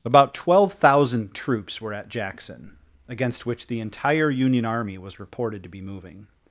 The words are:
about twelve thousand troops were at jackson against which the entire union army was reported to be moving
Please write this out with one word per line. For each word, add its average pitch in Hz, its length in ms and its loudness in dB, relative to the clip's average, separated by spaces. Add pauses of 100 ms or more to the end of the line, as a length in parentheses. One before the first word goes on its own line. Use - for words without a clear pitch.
about 139 300 6
twelve 190 400 4
thousand 127 580 4
troops - 480 -6
were 107 140 -8
at 104 160 -12
jackson 95 640 -10 (360)
against 123 380 -4
which 117 220 -6
the 117 120 -6
entire 147 520 0
union 127 340 2
army 113 320 -4
was 92 220 -16
reported 104 420 -8
to 90 80 -18
be 95 120 -14
moving 95 440 -14 (240)